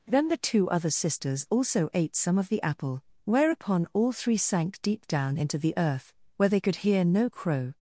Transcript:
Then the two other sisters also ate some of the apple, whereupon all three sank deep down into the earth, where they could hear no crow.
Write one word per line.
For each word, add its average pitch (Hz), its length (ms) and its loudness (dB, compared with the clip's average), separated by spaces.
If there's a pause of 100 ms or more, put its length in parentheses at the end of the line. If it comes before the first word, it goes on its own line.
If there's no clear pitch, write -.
Then 277 200 2
the 320 100 0
two - 320 2
other 170 200 0
sisters 139 600 -2
also 220 440 0
ate 170 220 0
some 180 240 0
of 190 100 -2
the 214 140 -2
apple, 139 400 -4 (220)
whereupon 208 680 2
all 233 200 2
three 233 240 0
sank 185 440 -2
deep - 260 -4
down 139 300 0
into 147 200 -2
the 156 200 0
earth, 151 360 -2 (240)
where 196 120 2
they 196 120 2
could 190 160 0
hear 196 280 2
no 202 260 2
crow. 135 420 -4 (200)